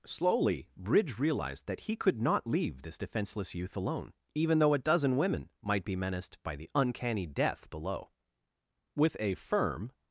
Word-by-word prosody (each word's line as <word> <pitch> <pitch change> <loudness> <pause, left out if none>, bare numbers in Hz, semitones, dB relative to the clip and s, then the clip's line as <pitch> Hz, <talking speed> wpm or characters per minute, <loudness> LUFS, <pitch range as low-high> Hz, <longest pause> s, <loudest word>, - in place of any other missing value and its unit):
Slowly - - +1
Bridge 120 - +2
realized 150 +1 -1
that - - -4
he 220 - -2
could 125 - +2
not 115 - +2
leave 65 - 0
this 80 +2 -6
defenseless 100 -3 -3
youth 90 +2 -6
alone - - -3 0.2
even 160 +1 +4
though 150 -1 +7
a - - +2
dozen 145 -2 +3
women 75 - +1
might 105 -2 0
be 95 +1 -3
menaced 95 0 -3
by - - -4
the 80 +3 -12
uncanny 120 -7 +1
death 75 -4 -1
below. - - -6 0.8
With 155 +1 +3
a 105 -3 +1
firm 110 +5 -1
110 Hz, 165 wpm, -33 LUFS, 95-145 Hz, 0.8 s, though